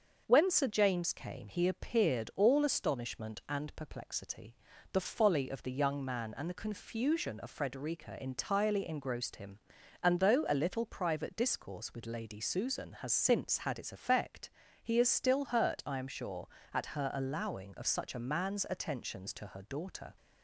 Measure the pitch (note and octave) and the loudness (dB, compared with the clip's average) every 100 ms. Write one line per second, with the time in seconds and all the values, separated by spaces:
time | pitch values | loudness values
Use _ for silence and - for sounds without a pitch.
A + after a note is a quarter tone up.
0 | _ _ - B3+ F#4 - B3+ G#3 G3+ F3+ | _ _ 6 8 8 4 2 4 4 4
1 | E3+ - G#2 G#2 G#2 - F3+ - - A#3 | -2 -4 -8 -8 -6 2 2 2 0 4
2 | F#3+ B2 A2 - G#3 C#4+ D4 - E3+ B2+ | 4 4 -2 4 6 6 2 2 0 0
3 | A#2+ - A2 G#2+ - C#3+ D3+ - D3+ - | -4 -4 -6 -6 -4 -4 -4 -6 -10 -10
4 | - - - - - - - - - F#3+ | -8 -8 -8 -12 -12 -18 -20 -20 -2 -2
5 | - - G#3+ D#3+ C3 C3 C3+ C3 C#3 C#3+ | -2 4 6 6 2 -4 -4 2 2 2
6 | C3 B2 A2+ A2 D#3+ F3+ G#3+ G#3 - A3 | -2 -2 -4 -4 -6 -4 -6 -6 -6 -2
7 | C4 D#4+ - G#2+ A#2+ - C#3 C3 D3 E3+ | 0 0 -2 -6 -10 -4 -4 -2 -4 -4
8 | - G#2+ C3 B2+ - G3+ G#3+ G#3 F#3+ D#3 | -6 -6 -4 -6 -2 0 2 0 -2 -4
9 | C3+ B2 A#2+ - G2+ G2+ _ - - - | -2 -4 -4 -8 -12 -12 _ -20 -20 0
10 | F3+ F3 F#3+ C4 D#4 D3 C#3+ A3+ A#3+ - | 2 4 6 4 4 2 2 0 -4 -2
11 | F3 D#3 - - B3+ - - F#2 - A#2 | 0 0 -2 -2 -2 -2 -8 -8 -8 -8
12 | A2+ A#2 A2+ G#2+ - F3 B3+ - F2 - | -6 -6 -6 -6 -2 -2 -2 -4 -8 -8
13 | C3 - - A3 - - - A#2+ - - | -2 0 4 2 2 -2 -2 -4 -6 -8
14 | - B3+ - - - _ - - - A#3 | 0 2 0 -12 -18 _ -20 -12 2 4
15 | A#3+ - C4 C4+ C#4 A#3+ D3+ - - C3+ | 4 4 2 2 2 2 2 0 -4 -4
16 | C3 - A2+ F#2 - - - C3 - D3+ | -4 -6 -4 -6 -8 -16 -4 -4 -2 -2
17 | C#3 C3+ C3 D#3 G#3 G#2+ F#2+ - - - | -2 0 -2 -2 -4 -6 -8 -6 -4 -4
18 | - A#2+ A#2+ D#3 F#3+ G3+ - F#3 - C3 | -4 -6 -2 -2 -2 -4 -4 -4 -2 -4
19 | G#2 G2 G2 - G2+ G2 G2+ C#3 F#3 - | -6 -8 -8 -8 -10 -10 -6 -6 -6 -10
20 | - - _ _ | -12 -16 _ _